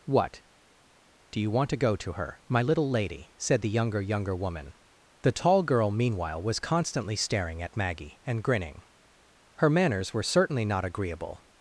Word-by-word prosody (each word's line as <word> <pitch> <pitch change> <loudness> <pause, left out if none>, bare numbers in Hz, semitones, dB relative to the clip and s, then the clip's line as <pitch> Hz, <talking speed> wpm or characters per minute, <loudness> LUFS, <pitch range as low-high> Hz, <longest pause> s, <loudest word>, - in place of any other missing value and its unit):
"What! - - +1 0.9
do - - -5
you 105 0 0
want 130 +4 +2
to - - -2
go 105 - +4
to 95 - -7
her, - - -8
my 120 -1 +3
little 155 +1 +2
lady?" 100 -9 -3
said - - +2
the 110 - -1
younger 115 -1 0
younger 100 -1 -2
woman. 85 -6 -6 0.5
The - - +5
tall 190 +3 +5
girl 120 - +3
meanwhile 100 -8 -1
was 110 +1 -1
constantly 145 - -1
staring 90 -5 -1
at 85 +4 -9
Maggie 85 -7 -4
and 115 -3 -3
grinning. 100 - -1 0.8
Her 160 - +6
manners 150 - +2
were 110 - 0
certainly 160 - +3
not 100 -3 0
agreeable. 90 -3 -6
110 Hz, 170 wpm, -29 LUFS, 95-125 Hz, 0.9 s, Her